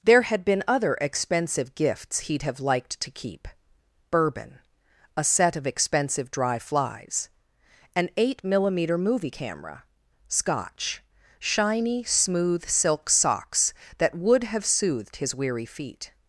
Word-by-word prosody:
There 240 +2 +9
had 215 -5 -2
been 195 0 +2
other 255 +2 +2
expensive 150 -2 -1
gifts 155 - -1
he'd 150 -3 -4
have 135 -2 -5
liked 130 -2 -2
to - - -4
keep. - - -13 0.6
Bourbon. 160 -4 0 0.6
A 155 - -1
set 175 +3 +5
of 150 -3 -6
expensive 140 0 0
dry 125 -3 -1
flies. 140 +1 -3 0.7
An 175 0 +1
eight 240 +2 0
millimeter 190 -3 +1
movie 225 +8 -1
camera. - - -11 0.5
Scotch. - - -2 0.3
Shiny, 230 +3 0
smooth 175 -5 +2
silk 155 -3 +2
socks - - +4 0.2
that - - +1
would 240 +8 +3
have 220 -2 -5
soothed 145 - +1
his 135 -3 -3
weary 125 -4 -4
feet. - - -12
170 Hz, 130 wpm, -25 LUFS, 140-205 Hz, 0.7 s, There